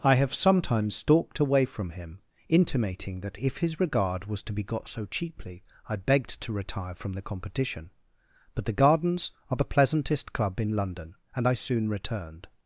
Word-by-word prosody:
I 135 Hz, -1 st, +7 dB
have 135 Hz, +1 st, +1 dB
sometimes 120 Hz, -, +3 dB
stalked 150 Hz, +9 st, +3 dB
away 135 Hz, -2 st, +4 dB
from 100 Hz, -7 st, -7 dB
him, 85 Hz, +2 st, -13 dB, 0.3 s
intimating 100 Hz, -, +1 dB
that 100 Hz, 0 st, -8 dB
if 135 Hz, -1 st, -3 dB
his 165 Hz, 0 st, -2 dB
regard 100 Hz, -, 0 dB
was 105 Hz, -1 st, -2 dB
to 105 Hz, -, -6 dB
be 105 Hz, 0 st, -3 dB
got 110 Hz, +3 st, -2 dB
so 110 Hz, -2 st, +2 dB
cheaply 100 Hz, -, -7 dB, 0.3 s
I 110 Hz, -, -3 dB
begged 130 Hz, +7 st, 0 dB
to 115 Hz, -, -3 dB
retire 95 Hz, -2 st, -6 dB
from 100 Hz, +1 st, -8 dB
the 95 Hz, +1 st, -8 dB
competition, 100 Hz, -3 st, -5 dB, 0.7 s
but -, -, -6 dB
the 115 Hz, -, -3 dB
Gardens 170 Hz, +5 st, +4 dB, 0.2 s
are 130 Hz, -, -2 dB
the 140 Hz, -, +1 dB
pleasantest 145 Hz, 0 st, +2 dB
club 105 Hz, -2 st, -2 dB
in 110 Hz, 0 st, -2 dB
London, 90 Hz, -4 st, -5 dB, 0.2 s
and 125 Hz, -1 st, +1 dB
I 125 Hz, -, +2 dB
soon 115 Hz, -2 st, +4 dB
returned. 95 Hz, -5 st, -6 dB
110 Hz, 180 wpm, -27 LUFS, 95-140 Hz, 0.7 s, I